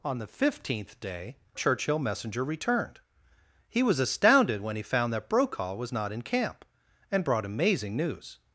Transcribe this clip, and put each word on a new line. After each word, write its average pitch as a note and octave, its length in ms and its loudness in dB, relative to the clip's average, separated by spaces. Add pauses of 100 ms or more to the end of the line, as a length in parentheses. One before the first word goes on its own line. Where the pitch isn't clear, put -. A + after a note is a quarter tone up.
On C3+ 140 -2
the A2 100 -6
fifteenth - 720 -2
day F#2+ 380 -8 (180)
Churchill D3 420 2
messenger A#2 460 -2
returned. D#3+ 560 -2 (680)
He B3 120 2
was F#3+ 180 4
astounded E3+ 600 4
when G#2+ 160 -4
he G#2+ 60 -4
found A#2+ 320 0
that A2 160 -6
Brokaw A3 460 0
was A#2+ 160 -6
not G#2+ 200 -2
in A2+ 100 -6
camp, - 440 -4 (440)
and F#3+ 140 0
brought A2+ 220 2
amazing A2 500 0
news. C3+ 420 -4 (160)